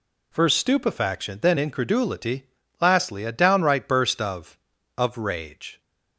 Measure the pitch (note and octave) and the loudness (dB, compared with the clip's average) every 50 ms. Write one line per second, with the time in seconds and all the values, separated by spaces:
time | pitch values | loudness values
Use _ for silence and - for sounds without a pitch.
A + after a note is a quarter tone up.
0 | _ _ _ _ _ _ _ - E3 D#3 - - - B3 C4+ C4+ - - - - | _ _ _ _ _ _ _ 2 2 2 2 0 2 2 0 2 0 -2 -2 -2
1 | G#2+ G2 F#2+ - - - G2 G#2 - F3 F3 C#3 D3 D3+ - - B2 A#2 G#3 B3 | -2 -2 -2 -6 -8 -12 -8 0 2 2 2 2 -2 -4 -4 -4 -2 0 0 0
2 | B3+ D#3 G2 - - A#2 C3 C#3 _ _ _ _ _ _ _ _ E3+ F3+ F#3 F3+ | 0 -2 -4 -4 -4 -4 -4 -4 _ _ _ _ _ _ _ _ 2 2 2 2
3 | - - G#2+ G2 G#2 A2+ A#2+ - F3 F#3 G3 F#3+ E3+ D3 C#3 C3+ - - C3+ C3 | 0 -4 -8 -6 -6 -6 0 2 4 4 4 4 4 2 2 0 0 2 2 2
4 | B2+ - - - A2 G2+ F#2 F2 E2 - - _ _ _ _ _ _ _ _ - | 2 0 -2 -2 -4 -4 -4 -8 -12 -16 -20 _ _ _ _ _ _ _ _ -2
5 | B2 A#2+ - A#2 A2 G2+ F2+ E2 D#2+ D2+ D2 _ - - - _ _ _ _ _ | -2 -2 -2 -4 -4 -4 -4 -4 -6 -12 -16 _ -18 -18 -18 _ _ _ _ _
6 | _ _ _ | _ _ _